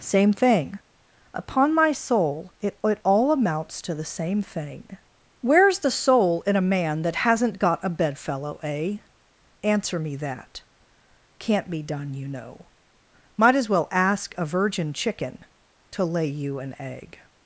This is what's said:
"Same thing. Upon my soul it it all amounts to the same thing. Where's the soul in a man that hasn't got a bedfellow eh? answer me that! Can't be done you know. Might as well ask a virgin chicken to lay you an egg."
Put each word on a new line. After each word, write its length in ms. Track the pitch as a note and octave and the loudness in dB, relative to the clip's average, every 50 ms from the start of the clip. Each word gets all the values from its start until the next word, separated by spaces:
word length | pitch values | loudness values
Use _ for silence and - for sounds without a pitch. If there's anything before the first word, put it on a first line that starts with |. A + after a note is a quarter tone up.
"Same 320 | - - - G3 G3+ G#3 G3+ | -4 2 4 4 6 4 4
thing. 460 | - B3+ B3+ A#3 F3 C#3+ E3 F#3 - _ _ _ _ _ _ _ _ _ _ | 4 4 4 4 4 0 -4 -10 -14 _ _ _ _ _ _ _ _ _ _
Upon 440 | - - - - - C4+ C4+ D4+ D#4+ | -10 -10 -10 -2 2 2 2 4 4
my 160 | D#4+ D#4 D#4 | 4 2 2
soul 600 | C#4 - - - B3 G#3+ E3+ D3 C#3+ D#3 F3+ F#3 _ _ | 0 -2 -2 0 2 2 2 0 -2 -6 -10 -16 _ _
it 200 | - G3+ - _ - | -6 -6 -6 _ -2
it 160 | G#3+ G#3+ - _ | -2 -2 0 _
all 260 | F#3 G3 G#3 B3 C#4+ | 4 4 4 4 4
amounts 520 | D#4 C#4 A3+ F3 D#3 D#3 D#3+ - - - - | 2 2 2 0 0 -2 -6 -8 -12 -12 -6
to 100 | - D#3+ | -6 -6
the 100 | D3 D#3 | -6 -6
same 380 | - - - D#3+ E3 G3 G#3 | -8 -6 -6 -4 -2 -2 -2
thing. 560 | G3 - - E3+ D3 C#3+ C3+ C#3 - - F#3+ - _ _ _ _ _ _ _ _ | -4 -4 -8 -8 -8 -8 -12 -16 -16 -18 -20 -20 _ _ _ _ _ _ _ _
Where's 360 | - A#3 D4 F4 G4 G4+ F4+ | 2 4 6 8 8 6 4
the 140 | - - C4+ | 2 -2 -2
soul 500 | - - - - C4 B3 G3+ F3 E3+ E3+ - | -2 0 2 4 6 6 6 4 2 0 0
in 80 | G3+ G3 | 0 2
a 120 | G3 F#3 | 2 2
man 360 | F#3 G3 F#3 F3 D#3 D3+ D#3+ D#3+ | 2 2 0 0 -2 -2 -2 -2
that 140 | E3+ E3 | -2 -2
hasn't 420 | - - A#3+ A3+ A3 A#3+ A3+ F#3 F#3 | 0 2 2 2 2 0 -2 0 0
got 260 | - F3+ E3 - - | 2 2 2 0 -2
a 40 | F#3+ | -6
bedfellow 720 | E3+ D3+ E3+ D3+ C#3+ - - - C#3 C3+ C#3+ D3 - - - | 0 0 0 -2 -2 -6 -8 -6 -6 -6 -6 -8 -10 -8 -6
eh? 340 | D3+ D3 D3 D#3 F#3+ G#3 G#3 _ _ _ _ _ _ _ _ _ _ _ _ - | -6 -4 -4 -4 -4 -6 -8 _ _ _ _ _ _ _ _ _ _ _ _ 0
answer 360 | G#3 G#3 G#3 - - F#3+ E3 | 0 0 0 0 -2 -4 -4
me 160 | D#3 D#3 C#3 | -4 -6 -6
that! 480 | C#3 D3 C#3 B2+ B2 - _ _ - _ _ _ _ _ _ _ _ _ _ _ _ _ _ _ | -6 -6 -8 -8 -10 -14 _ _ -20 _ _ _ _ _ _ _ _ _ _ _ _ _ _ _
Can't 320 | _ - - G#3+ G3 - - | _ -2 0 0 0 0 -4
be 140 | E3+ D#3 D3+ | -8 -8 -6
done 320 | D3+ - C#3+ D3 C#3+ C3+ | -6 -8 -8 -6 -8 -8
you 120 | C3+ C3+ | -8 -8
know. 420 | C#3 C#3 B2+ A2+ A#2+ - - - _ _ _ _ _ _ _ _ _ _ _ _ _ _ | -10 -10 -10 -12 -14 -18 -20 -20 _ _ _ _ _ _ _ _ _ _ _ _ _ _
Might 180 | - G#3+ A#3+ B3+ | 4 4 6 6
as 140 | C#4 B3 G#3+ | 4 2 2
well 180 | G3+ F3 - - | 2 2 2 2
ask 420 | - F#3 F#3 F#3+ G3+ G3 - - - - | 0 2 2 2 0 -2 -6 -10 -6 -6
a 60 | E3+ | -4
virgin 460 | D3 E3 F#3 G3 G#3 G3 - E3 D3+ | -2 0 0 0 0 0 -2 -4 -4
chicken 540 | D3 - - A#3 G3 - C#3 B2+ - - - _ _ _ _ _ _ _ _ _ | -4 -4 -4 -4 -4 -4 -8 -8 -8 -14 -20 _ _ _ _ _ _ _ _ _
to 120 | - - F#3 | -4 -2 -2
lay 220 | E3 E3 E3+ E3 | -2 0 -2 -2
you 320 | D3 C#3 D3 C#3+ C#3 C#3 | -2 -4 -6 -6 -6 -6
an 160 | C3+ C3 C3+ C3 - | -6 -8 -10 -10 -12
egg." 400 | C#3 C3 B2+ B2+ - - - - - _ _ _ _ | -12 -12 -12 -14 -16 -20 -20 -20 -20 _ _ _ _